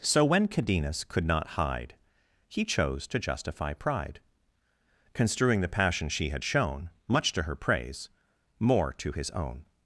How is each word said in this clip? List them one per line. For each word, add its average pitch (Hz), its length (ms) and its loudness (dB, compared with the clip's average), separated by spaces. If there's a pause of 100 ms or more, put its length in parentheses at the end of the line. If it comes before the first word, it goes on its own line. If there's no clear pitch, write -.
So 151 220 6
when 185 220 4
Cadenus 92 560 0
could - 220 0
not 80 240 2
hide, 64 460 -2 (520)
He 214 180 -2
chose 69 420 0
to 131 120 -4
justify 73 540 -4
pride; 113 460 -6 (920)
Construing 117 480 2
the 90 60 2
passion 85 420 0
she 76 200 -2
had 69 140 -4
shown, 85 460 -2 (180)
Much 139 260 2
to 87 100 -2
her 76 120 -4
praise, 67 540 -2 (500)
more 104 340 4
to - 180 -6
his 69 180 -6
own. 67 360 -6 (200)